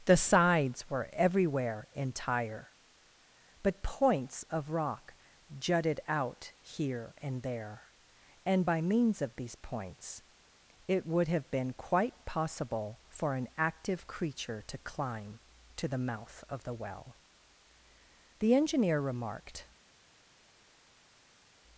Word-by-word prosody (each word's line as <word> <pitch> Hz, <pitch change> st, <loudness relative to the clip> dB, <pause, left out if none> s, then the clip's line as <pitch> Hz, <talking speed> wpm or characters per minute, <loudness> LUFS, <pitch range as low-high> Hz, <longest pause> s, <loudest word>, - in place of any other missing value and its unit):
The 185 Hz, -1 st, +10 dB
sides 170 Hz, -10 st, +7 dB
were 130 Hz, -4 st, -2 dB
everywhere 145 Hz, -, +2 dB
entire; 120 Hz, -4 st, -3 dB, 0.9 s
but 195 Hz, 0 st, 0 dB
points 205 Hz, -, +2 dB
of 155 Hz, -2 st, -3 dB
rock 155 Hz, -4 st, -3 dB, 0.5 s
jutted 165 Hz, +1 st, +2 dB
out -, -, -2 dB
here 130 Hz, -7 st, -5 dB
and 130 Hz, -3 st, -6 dB
there, 115 Hz, -5 st, -7 dB, 0.5 s
and 185 Hz, 0 st, +3 dB
by 170 Hz, -2 st, +2 dB
means 215 Hz, +4 st, +3 dB
of 115 Hz, -, -3 dB
these 120 Hz, -3 st, -8 dB
points 95 Hz, -8 st, -8 dB, 0.6 s
it 185 Hz, -2 st, +2 dB
would 170 Hz, +1 st, +2 dB
have 165 Hz, -5 st, -1 dB
been 130 Hz, -1 st, -1 dB
quite 185 Hz, -, 0 dB
possible 115 Hz, -8 st, -4 dB
for 150 Hz, -4 st, -2 dB
an 125 Hz, -2 st, -4 dB
active 160 Hz, +3 st, -1 dB
creature 120 Hz, -, -5 dB
to 135 Hz, -, -8 dB
climb 115 Hz, -8 st, -7 dB, 0.3 s
to -, -, -3 dB
the 135 Hz, -, -2 dB
mouth 120 Hz, -2 st, -6 dB
of 135 Hz, -5 st, -8 dB
the 125 Hz, 0 st, -7 dB
well. 100 Hz, -4 st, -11 dB, 1.2 s
The 225 Hz, +3 st, +6 dB
engineer 260 Hz, -, +4 dB
remarked 120 Hz, -5 st, -6 dB
140 Hz, 115 wpm, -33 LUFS, 120-175 Hz, 1.2 s, The